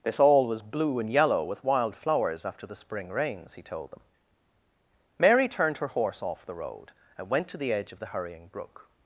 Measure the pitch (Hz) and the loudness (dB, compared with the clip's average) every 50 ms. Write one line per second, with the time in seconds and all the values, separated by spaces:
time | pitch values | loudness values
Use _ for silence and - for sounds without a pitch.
0 | - 113 110 - 143 147 147 139 131 117 113 110 107 107 - 151 160 151 131 120 | -2 -4 4 6 8 8 8 6 4 2 -2 -6 -6 -8 -4 -2 -2 0 0 -2
1 | 110 110 117 143 156 143 107 87 78 85 101 - - 131 139 131 120 110 95 - | -2 2 4 4 4 4 4 2 0 -2 -6 -4 -2 0 2 2 0 0 -4 -4
2 | - 156 156 135 110 85 80 82 - 101 - - - 92 104 - - _ 110 104 | -2 0 2 2 2 0 -2 -4 -6 -8 -8 -8 -14 -14 -14 -16 -12 _ -8 -8
3 | 92 90 92 120 151 147 107 90 78 - - - - - 90 80 73 65 - - | -8 -4 -2 -2 -2 -2 -4 -8 -12 -16 -18 -18 -12 -10 -8 -8 -8 -10 -14 -20
4 | _ _ _ _ _ _ _ _ _ _ _ _ _ _ _ _ _ _ _ _ | _ _ _ _ _ _ _ _ _ _ _ _ _ _ _ _ _ _ _ _
5 | _ _ _ - 170 196 233 254 269 - - - 170 156 151 - 151 135 - 127 | _ _ _ 4 6 6 8 6 4 0 0 0 0 0 0 -2 -6 -4 -2 -2
6 | 113 98 - - - 92 82 - - - 90 82 80 65 52 50 - - _ _ | -2 -2 -2 -6 -6 -6 -6 -8 -10 -12 -8 -8 -8 -8 -8 -12 -16 -20 _ _
7 | _ _ _ - 95 95 123 147 175 - - 160 139 127 110 101 101 - - - | _ _ _ -14 -4 -2 -2 -2 -2 -4 -6 -4 -2 0 0 -2 -2 -6 -12 -12
8 | 110 104 - - 90 87 85 82 85 85 - 101 - - _ - - _ _ _ | -12 -8 -6 -6 -6 -6 -10 -14 -18 -14 -12 -12 -12 -12 _ -20 -20 _ _ _
9 | _ | _